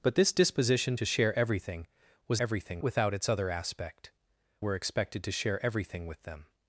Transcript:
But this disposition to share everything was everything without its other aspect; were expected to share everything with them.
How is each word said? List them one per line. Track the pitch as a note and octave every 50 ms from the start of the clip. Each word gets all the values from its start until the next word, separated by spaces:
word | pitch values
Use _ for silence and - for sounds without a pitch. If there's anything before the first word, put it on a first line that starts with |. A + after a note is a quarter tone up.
But | - C3 -
this | - G3 -
disposition | - - F3+ - - - B2+ A2+ B2+ A#2+ - C3 B2
to | A#2 A2+
share | - - - A2+ G#2+ -
everything | A#2 A#2+ A2+ A2 F#2 - - F2 E2+ E2+ _ _ _ _ _ _ _ _
was | - A#2+ A2
everything | B2 A2 A2 G2 - - - E2+
without | - C3 - B2 A2 G#2 G2+
its | G2 - -
other | A2+ G2+ G2 F#2
aspect; | F2 F2 E2+ - - - F2+ D#2 - _ - - _ _ _ _ _ _ _ _ _ _
were | G#2 G#2 G2
expected | F#2 - - - A2+ G2+ - - G#2 -
to | G#2
share | F#2+ - - A2 G2 - -
everything | B2 G#2+ A2 F#2 - - F2 E2+
with | E2 D#2 _ -
them. | E2+ D#2+ D2 D2 _ _ _ _